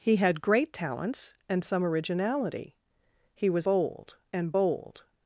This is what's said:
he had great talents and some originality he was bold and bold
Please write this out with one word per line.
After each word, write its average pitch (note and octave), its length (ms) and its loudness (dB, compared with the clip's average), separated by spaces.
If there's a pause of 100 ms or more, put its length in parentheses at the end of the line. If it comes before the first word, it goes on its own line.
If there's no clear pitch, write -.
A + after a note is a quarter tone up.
he A3 120 6
had F3+ 260 2
great A#3 320 2
talents D#3 640 -6 (120)
and F#3 160 0
some F3+ 200 -2
originality F3 920 -2 (600)
he G3 160 2
was E3+ 160 0
bold - 540 0 (140)
and E3+ 220 -4
bold F#3 540 -2 (200)